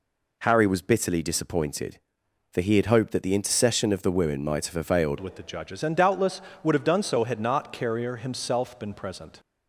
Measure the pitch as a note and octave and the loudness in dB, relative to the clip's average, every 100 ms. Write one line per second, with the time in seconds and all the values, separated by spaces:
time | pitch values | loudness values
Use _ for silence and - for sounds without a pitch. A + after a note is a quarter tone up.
0 | _ _ _ _ A#2 A#2 G#2 F#2 - A#2 | _ _ _ _ 4 6 6 2 2 2
1 | - E2+ D#2+ D#2+ - F2+ D2+ - - - | 2 -2 -2 -4 -2 -2 -2 -4 -10 -10
2 | _ _ _ _ _ - F#2 G#2 F#2+ A#2 | _ _ _ _ _ -2 2 2 6 4
3 | G2+ F#2 F2+ G2+ - - B2 - A2 G2 | 4 -2 0 0 0 2 2 2 0 0
4 | G2 F2+ D#2+ C#2 D2 D2+ - F2 D#2 F2+ | 0 2 0 0 -2 -2 -4 -6 0 2
5 | D#2 C#2+ F#2+ - F2 E2+ D#2 F#2+ D#3 E3 | 2 -2 -8 -12 -12 -12 -12 -6 -2 2
6 | F#3 F#3 F#3+ - - - D#3 D3 B2+ F#3 | 2 2 -2 -4 -16 -4 0 2 2 0
7 | G3+ B2 A2+ A2 A2+ C#3+ - - B2 A2+ | 0 0 0 -2 0 -2 -4 -6 -4 -2
8 | A#2+ A#2+ B2+ B2 - B2 B2+ - G#2 G2 | -4 -6 -8 -8 -2 -2 -2 -8 -12 -8
9 | G2 F2+ D#2+ - _ _ | -10 -10 -16 -20 _ _